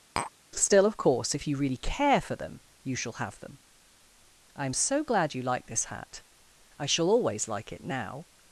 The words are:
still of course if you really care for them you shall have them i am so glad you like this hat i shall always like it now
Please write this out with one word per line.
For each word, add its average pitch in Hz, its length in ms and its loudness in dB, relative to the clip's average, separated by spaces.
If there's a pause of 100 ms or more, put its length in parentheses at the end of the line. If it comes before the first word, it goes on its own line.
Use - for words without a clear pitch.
(560)
still 196 300 6
of 214 100 2
course 120 380 2
if 147 140 -4
you 147 80 0
really 135 220 -2
care 277 420 4
for - 160 -6
them 107 240 -10 (260)
you 131 100 -2
shall - 180 -8
have 104 260 -8
them - 180 -16 (1000)
i 143 100 -4
am 131 80 -2
so 285 320 0
glad 185 300 2
you 127 80 -4
like 127 240 -2
this - 180 -2
hat - 360 -12 (600)
i 143 60 -2
shall 170 220 2
always 160 400 2
like 104 240 -6
it - 100 -12
now 143 440 -6 (240)